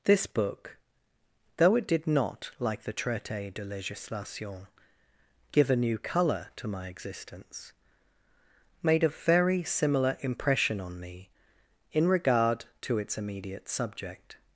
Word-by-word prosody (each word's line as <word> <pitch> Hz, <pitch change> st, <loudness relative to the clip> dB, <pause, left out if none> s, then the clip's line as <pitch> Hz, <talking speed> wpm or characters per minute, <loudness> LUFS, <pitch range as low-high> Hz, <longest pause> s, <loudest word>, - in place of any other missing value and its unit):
This 200 Hz, -1 st, +6 dB
book, 105 Hz, -3 st, -4 dB, 0.8 s
though 180 Hz, +6 st, +7 dB
it 240 Hz, -, +1 dB
did 165 Hz, -1 st, +1 dB
not, 140 Hz, -, 0 dB
like -, -, -3 dB
the -, -, -6 dB
Traité 100 Hz, -3 st, -4 dB
de 105 Hz, -, -7 dB
Législation, 100 Hz, 0 st, -8 dB, 0.9 s
give 145 Hz, -3 st, +5 dB
a 130 Hz, -, +5 dB
new 115 Hz, -2 st, +1 dB
colour 170 Hz, -, 0 dB
to 125 Hz, -, -8 dB
my 95 Hz, -3 st, -6 dB
existence, 90 Hz, -1 st, -11 dB, 1.1 s
made 160 Hz, 0 st, +4 dB
a 160 Hz, -, +6 dB
very 180 Hz, +4 st, +3 dB
similar 140 Hz, -5 st, +2 dB
impression 130 Hz, -5 st, +1 dB
on 90 Hz, -1 st, -9 dB
me 90 Hz, +1 st, -13 dB, 0.6 s
in 155 Hz, +2 st, +4 dB
regard 120 Hz, -11 st, +3 dB, 0.2 s
to 120 Hz, -, -1 dB
its 105 Hz, -, -3 dB
immediate 100 Hz, -2 st, -8 dB
subject. -, -, -6 dB
120 Hz, 130 wpm, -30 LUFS, 100-160 Hz, 1.1 s, though